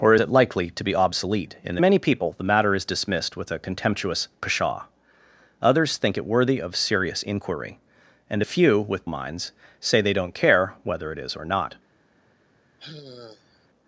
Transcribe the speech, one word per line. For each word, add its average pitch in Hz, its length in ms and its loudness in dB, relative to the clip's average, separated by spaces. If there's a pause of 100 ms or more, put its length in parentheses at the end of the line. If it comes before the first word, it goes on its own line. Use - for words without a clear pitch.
or 110 180 6
it 90 100 0
likely 110 420 2
to - 120 -10
be 95 100 0
obsolete 92 680 -2
in 90 120 -6
the 87 60 0
many 190 180 6
people 95 400 0
the 95 60 -6
matter 104 300 4
is 95 100 -2
dismissed - 500 -4
with - 160 -10
a 82 80 -6
contemptuous 95 720 -4 (120)
Pshaw!; - 440 -4 (760)
others 143 360 2
think 101 200 -2
it 78 80 -6
worthy 120 360 2
of 90 160 -8
serious 95 460 -2
inquiry, 90 580 -6 (500)
and 104 100 -2
a 101 40 2
few 131 360 4
with 101 300 -4
minds 76 420 -8 (300)
say - 200 2
they 101 120 2
don't 90 200 -2
care 95 420 2 (100)
whether 82 260 -6
it 76 80 -10
is 64 160 -10
or 73 100 -14
not. 87 300 -2 (2250)